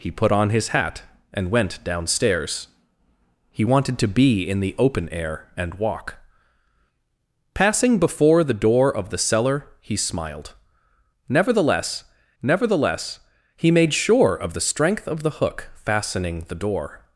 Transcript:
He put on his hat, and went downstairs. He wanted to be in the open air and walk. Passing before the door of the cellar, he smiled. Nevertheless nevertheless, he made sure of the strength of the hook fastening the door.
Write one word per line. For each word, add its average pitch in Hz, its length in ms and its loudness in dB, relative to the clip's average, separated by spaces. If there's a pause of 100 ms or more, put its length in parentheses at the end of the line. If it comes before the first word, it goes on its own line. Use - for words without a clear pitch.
He 85 80 -6
put 101 220 0
on 104 180 2
his 110 200 0
hat, 104 340 -4 (280)
and 95 200 -4
went 107 320 -2
downstairs. 87 840 -2 (800)
He - 120 -2
wanted 131 360 2
to 113 80 0
be 104 420 2
in 98 100 0
the 95 200 -2
open 120 300 2
air 80 460 -8
and 87 220 -6
walk. 98 380 -6 (1400)
Passing 214 460 2
before 165 440 4
the 123 180 -2
door 123 300 4
of 98 200 -6
the - 80 -6
cellar, 131 480 0 (120)
he - 160 -6
smiled. 78 600 -6 (720)
Nevertheless 156 760 0 (380)
nevertheless, 156 800 0 (340)
he 165 240 4
made 160 160 2
sure 202 400 2
of 85 180 -8
the 87 160 -4
strength 175 380 -2
of 156 160 -6
the 151 180 -4
hook - 340 -4
fastening 92 680 -4
the 85 140 -10
door. 85 480 -6 (140)